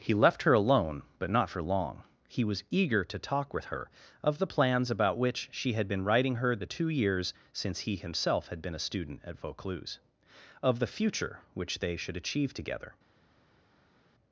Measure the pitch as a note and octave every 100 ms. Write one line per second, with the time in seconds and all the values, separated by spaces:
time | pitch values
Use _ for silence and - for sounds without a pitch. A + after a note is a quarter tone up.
0 | - G#2 C#3+ - E3 A#2 G#2 C3+ D#2+ C#2+
1 | - _ F2 A2+ F#2 F#2 D#2+ F#2+ D2+ C#2
2 | - _ _ - G#2+ G2+ - F#3 F3 A2
3 | F2+ F#2+ - C#3 C#3 D#2+ - C2+ - -
4 | - _ D3 D3 F#3+ - C3 B2+ A#2+ G#2+
5 | G2+ F#2 B2 - - - C3 A2 G2+ G2
6 | F#2+ A#2 C3 A#2 B2 A#2 F#2+ - E3 D3+
7 | G2+ F#2 F2+ - _ - G2+ F2 - F#2+
8 | F2+ E2+ F3 G#2 - E2+ F2 D#2 - G2+
9 | D2+ C#2+ E2 E2 D2+ C#2+ F#2+ F2+ - -
10 | _ _ _ - - - C3 A#2+ A#2+ -
11 | G#3+ - D2+ - _ - F2 - F2+ E2+
12 | - F2 - C#3+ C#3 - - B1 - -
13 | _ _ _ _ _ _ _ _ _ _
14 | _ _ _